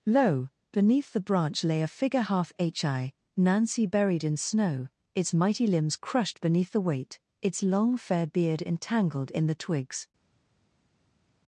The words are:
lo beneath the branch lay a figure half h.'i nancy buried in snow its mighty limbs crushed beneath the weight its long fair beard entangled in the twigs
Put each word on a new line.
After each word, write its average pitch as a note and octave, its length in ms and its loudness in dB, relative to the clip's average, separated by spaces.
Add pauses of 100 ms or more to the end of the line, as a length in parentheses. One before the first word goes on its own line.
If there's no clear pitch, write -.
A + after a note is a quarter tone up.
lo G#3 420 2 (220)
beneath A3 420 2
the A3 60 -2
branch F3+ 440 0
lay D#3+ 200 0
a D#3 40 -2
figure C4 360 -2
half F#3+ 360 -2
h.'i C#3 540 -2 (260)
nancy G#3 480 2
buried F#3+ 380 0
in D3+ 140 0
snow D3+ 500 -2 (260)
its F3+ 200 -2
mighty G3+ 340 2
limbs D#3+ 300 0
crushed - 420 -4
beneath E3+ 320 0
the A3 80 0
weight D3+ 400 -4 (220)
its F#3+ 220 -2
long G#3 340 2
fair E3+ 280 -2
beard D#3+ 360 0
entangled E3+ 720 -2
in D#3 160 0
the D#3 80 0
twigs - 520 -6 (1500)